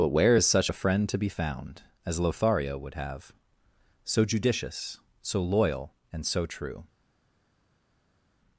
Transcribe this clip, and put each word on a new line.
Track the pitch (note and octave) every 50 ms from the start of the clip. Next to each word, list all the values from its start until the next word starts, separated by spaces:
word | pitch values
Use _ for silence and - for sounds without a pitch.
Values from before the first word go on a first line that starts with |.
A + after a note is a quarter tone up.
But | E2 C#2+
where | C#2+ D#2 F#2 A#2 A#2+
is | A2 -
such | - - G2 F#2 -
a | E2
friend | - - F#2+ F#2 G2+ G#2 -
to | -
be | G2 G#2 F#2+
found | - - E2 D2+ C2+ B1+ C#2 - - - - _ _ _ _
as | F2 E2 E2
Lothario | F2 E2+ D#2+ - A2+ A2+ G#2+ E2 C#2 C#2 C#2
would | C#2 C#2 C#2 -
have, | E2 C#2 C#2 C#2 C2+ - - - _ _ _ _ _ _ _ _ _ _ _ _ _
so | _ - - A2+ A2
judicious, | G2+ A#2 G#2+ G2 B2+ A2+ - - - - - - - - - _ _ _ _
so | _ - - G2+
loyal, | F2 F2 G2 G#2+ G#2+ E2 C#2 C2 C#2 - _ _ _ _
and | - D#2+ D#2
so | - - F#2 E2+
true? | D#2+ - - D2+ C2+ A1+ G1+ - _ _ _ _ _ _ _ _ _ _ _ _ _ _ _ _ _ _ _ _ _ _ _ _ _ _ _ _ _ _ _ _ _ _